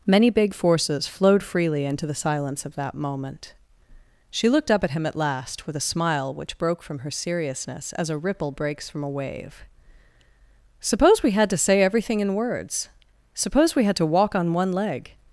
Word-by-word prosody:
Many 210 +4 +6
big 210 -3 +2
forces 155 -5 +1
flowed 195 0 +4
freely 160 -5 -1
into 140 +3 -4
the 150 - -5
silence 145 -2 -3
of 145 - -12
that 140 -1 -6
moment. 140 -1 -8 0.8
She 225 - +2
looked 295 -2 +2
up 210 -3 +3
at 185 - 0
him 160 +2 -3
at 155 - -4
last 140 -4 -4
with 160 - -7
a 150 - -5
smile 145 -3 -1
which - - -10
broke 170 0 -2
from 150 -4 -10
her 150 +2 -9
seriousness 150 -2 -5
as 175 -2 -4
a 155 - -3
ripple 170 -2 -4
breaks 150 +1 -6
from 150 -4 -8
a 140 - -5
wave. 140 -1 -9 1.1
"Suppose 330 - +5
we 290 -7 +3
had 210 0 +3
to 195 - 0
say 195 +5 +5
everything 215 +2 +1
in 200 -1 0
words!" 230 +5 -3 0.5
"Suppose 320 +4 +3
we 265 - +4
had 200 -3 +1
to 165 - +3
walk 190 +7 +3
on 170 -3 +1
one 185 +2 0
leg!" 195 +4 -4
170 Hz, 190 wpm, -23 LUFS, 145-200 Hz, 1.1 s, Many